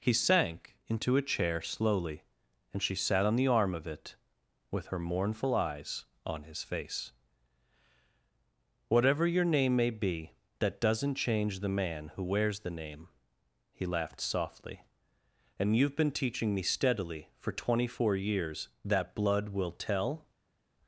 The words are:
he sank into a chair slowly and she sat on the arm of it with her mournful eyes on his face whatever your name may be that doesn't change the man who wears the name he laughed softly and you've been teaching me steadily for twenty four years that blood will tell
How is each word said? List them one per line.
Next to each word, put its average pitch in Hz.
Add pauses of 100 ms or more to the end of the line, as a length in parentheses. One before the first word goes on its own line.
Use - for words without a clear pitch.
he 123
sank 117
into 117
a 139
chair 85
slowly 90 (500)
and 101
she -
sat 95
on 107
the 131
arm 104
of 80
it 80 (560)
with 92
her 92
mournful 98
eyes 78 (200)
on 78
his 80
face - (1800)
whatever 135
your 175
name 139
may 120
be 95 (280)
that 101
doesn't 113
change 107
the 98
man 82
who 98
wears 101
the 90
name 78 (640)
he -
laughed 85
softly 85 (760)
and 104
you've 139
been 151
teaching 113
me 95
steadily 90
for -
twenty 120
four 113
years 98 (160)
that 98
blood 104
will 95
tell 107 (640)